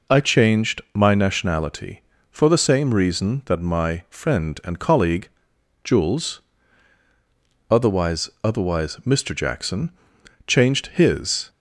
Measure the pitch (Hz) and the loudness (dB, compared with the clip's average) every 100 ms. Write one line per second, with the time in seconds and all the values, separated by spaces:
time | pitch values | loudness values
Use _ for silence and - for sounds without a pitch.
0 | _ 139 - - 110 110 110 - - 104 | _ 2 4 4 4 2 -2 -8 -6 2
1 | 104 101 95 - 95 80 76 - 92 98 | 4 4 2 0 -2 -4 -4 -8 -16 -16
2 | _ _ _ - 151 165 - 135 147 107 | _ _ _ 0 2 4 2 2 2 2
3 | 92 87 95 135 - 85 87 85 82 82 | 2 0 -4 -4 -4 -4 -2 -2 -2 -6
4 | _ - - 113 80 73 - 87 - 156 | _ -8 -2 -2 -2 -8 -10 -8 0 2
5 | 85 85 - _ _ _ _ _ - 120 | 2 -2 -6 _ _ _ _ _ 0 0
6 | 80 143 - - _ _ _ _ _ _ | 0 -4 -6 -12 _ _ _ _ _ _
7 | _ _ _ _ _ _ _ 117 120 95 | _ _ _ _ _ _ _ 2 2 0
8 | 85 82 - _ 110 110 90 85 78 - | -2 -2 -8 _ -4 -2 -2 -2 -4 -6
9 | 123 139 - 78 71 60 - 92 165 _ | -2 -2 -2 -6 -6 -6 -8 -6 -8 _
10 | _ _ - _ - - 123 135 - - | _ _ -20 _ -2 2 2 0 -6 2
11 | 156 76 - - - _ | 2 2 -6 -8 -8 _